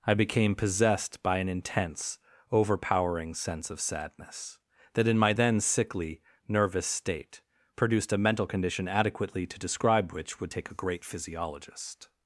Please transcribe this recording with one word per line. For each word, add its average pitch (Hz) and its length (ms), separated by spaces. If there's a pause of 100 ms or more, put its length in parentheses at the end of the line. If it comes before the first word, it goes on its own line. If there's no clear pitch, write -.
I 107 120
became 107 400
possessed 104 640
by 92 160
an 95 120
intense, 90 680 (340)
overpowering 90 840
sense 82 340
of 78 100
sadness, - 800 (340)
that 113 140
in 113 120
my 107 140
then 113 280
sickly, 87 640 (260)
nervous 101 400
state - 540 (340)
produced 113 380
a 101 40
mental 107 300
condition 92 400
adequately 98 600
to - 120
describe 107 540
which - 260
would 90 140
take - 200
a 107 40
great 90 300
physiologist. 82 1040 (160)